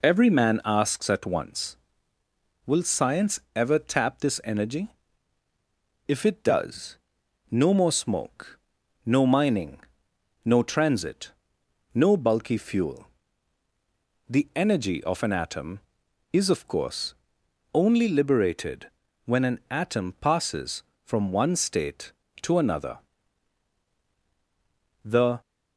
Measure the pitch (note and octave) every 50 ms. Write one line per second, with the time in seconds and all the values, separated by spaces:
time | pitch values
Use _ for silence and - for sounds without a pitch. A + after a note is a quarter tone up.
0 | - D3+ F3 G3 B3 A#3+ F3+ C3 A#2 A2 A2 G#2+ - G#2+ G#2+ G#2 G#2+ - - -
1 | - - G2+ - - F#2+ F2 D#2+ B1+ - - - - - - _ _ _ _ _
2 | _ _ _ _ _ _ _ _ _ _ _ _ _ - C#3+ F3 F3 - - -
3 | C#3+ B2+ C#3+ F3+ G#3+ G3+ - - _ _ _ A2 A#2+ B2+ D3+ D3+ - - - D3
4 | A#2 A#2 - _ - C#3+ - - - A2+ G#2+ G#2 G#2 A2 B2+ D#3+ G3+ - _ _
5 | _ _ _ _ _ _ _ _ _ _ _ _ _ _ _ _ _ _ _ _
6 | _ - C#3+ - - G#3+ - _ _ - - D2 G1+ - - - - - - _
7 | _ _ _ _ _ _ _ _ _ _ A2+ A#2 C#3 F3+ G3+ G3 F3+ E3 - -
8 | - B2 G2+ E2 - - _ - - - - _ _ _ _ _ _ _ _ _
9 | _ A2+ A#2+ C3+ C3+ B2+ C3 C#3 D3 C#3+ A2+ G2 E2 C#2 C2+ - - _ _ _
10 | _ _ _ _ _ _ _ _ _ A#2 A#2+ A#2+ A#2 - - D3+ D#3 D#3 C3+ G2
11 | E2+ D2 - _ - - _ _ _ _ _ _ _ _ _ _ _ _ _ A#2
12 | D3 G3 G#3 F3 B2 A#2 A2 A2+ - - A#2 G#2+ - - - G2 F2 C#2+ B1+ A#1+
13 | - _ _ _ _ _ _ _ _ _ _ _ _ _ _ _ _ _ _ _
14 | _ _ _ _ _ - A#2+ C#3+ D3 _ _ D#3 F#3 G#3+ G#3 D#3+ G#2+ G2 F2 -
15 | - F2 F#2 - - G#2+ G2 F2+ E2 - - D#2+ C#2 D#2+ F#2 G#2+ _ _ _ _
16 | _ _ _ _ _ _ - F#3 G3 F#3 F3 - - - - D#2+ C2+ - - -
17 | - - - _ _ _ _ _ _ _ _ _ _ _ - D3+ F3+ G#3+ A#3 A#3
18 | A#3 A3 E3 C#3+ C#3+ C#3 C#3 A#2 G2 F2+ E2 - - D#2+ B1+ B1 - - _ _
19 | _ _ _ _ _ - A#2+ B2+ C3 B2+ B2 - _ _ B2+ D3+ F3 - - A2+
20 | F#2+ F2+ - _ - D3 D#3+ E3 - - - D#2 B1 B1+ - - _ _ _ _
21 | _ - - A2 G2+ F#2+ F#2 G2+ B2 D#3+ F3+ - - - - F2+ D2+ C#2+ - -
22 | - - _ _ _ _ _ - - - E3+ F3 D#3 G#2+ E2 D2+ C#2 B1+ A#1+ -
23 | _ _ _ _ _ _ _ _ _ _ _ _ _ _ _ _ _ _ _ _
24 | _ _ _ _ _ _ _ _ _ _ _ _ _ _ _ _ _ _ _ _
25 | _ G#2+ A2 A#2+ B2 B2 A#2+ A#2 _ _ _ _ _ _ _